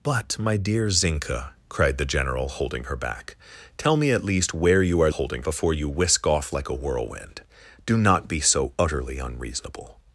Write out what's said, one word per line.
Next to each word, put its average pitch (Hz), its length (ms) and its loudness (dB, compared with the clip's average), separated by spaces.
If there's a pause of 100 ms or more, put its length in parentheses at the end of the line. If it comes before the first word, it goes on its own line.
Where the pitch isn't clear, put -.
"But, 127 360 -2
my 110 180 0
dear 107 320 0
Zinka," 78 640 -2 (160)
cried 71 280 0
the 69 80 -2
general 67 440 -2
holding 64 360 -6
her 65 100 -6
back, 62 400 -10 (420)
"tell 151 200 2
me 147 140 4
at 117 120 2
least 92 300 0
where 87 300 6
you 87 180 4
are 78 100 6
holding 69 360 -2
before 80 320 -2
you 73 160 -2
whisk 85 360 0
off 76 280 0
like 69 160 -4
a 67 60 -4
whirlwind. 62 640 -6 (440)
Do 113 120 2
not 101 300 4
be 85 140 -2
so 67 380 2
utterly 65 400 0
unreasonable." 60 840 -10 (140)